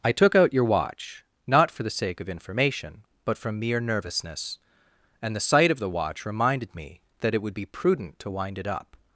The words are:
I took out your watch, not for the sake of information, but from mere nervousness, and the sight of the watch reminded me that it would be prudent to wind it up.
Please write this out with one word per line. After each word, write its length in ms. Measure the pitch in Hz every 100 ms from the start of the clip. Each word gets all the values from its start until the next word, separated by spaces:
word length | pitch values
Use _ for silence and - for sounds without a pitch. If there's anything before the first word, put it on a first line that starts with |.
I 80 | 117
took 240 | - 202
out 180 | 196 170
your 100 | 131
watch, 600 | 120 98 71 - - - _ _
not 240 | - 139 165
for 140 | -
the 60 | 110
sake 300 | - 98 87
of 80 | 95
information, 760 | 87 - 104 139 - 78 - _ _
but 140 | - 110
from 220 | 113 107
mere 200 | 117 120
nervousness, 800 | 117 107 90 - 85 76 - - _ _ _ _ _ _
and 140 | 110
the 40 | 107
sight 300 | - 147 165
of 100 | 143
the 100 | 98
watch 360 | 85 78 80
reminded 480 | 104 107 120 135 113
me 280 | 85 76 85 _ _
that 160 | 110
it 60 | 110
would 120 | 104
be 120 | 98
prudent 520 | 98 - 175 165 95 _
to 120 | 104
wind 260 | 95 95 95
it 80 |
up. 320 | 98 95 - - _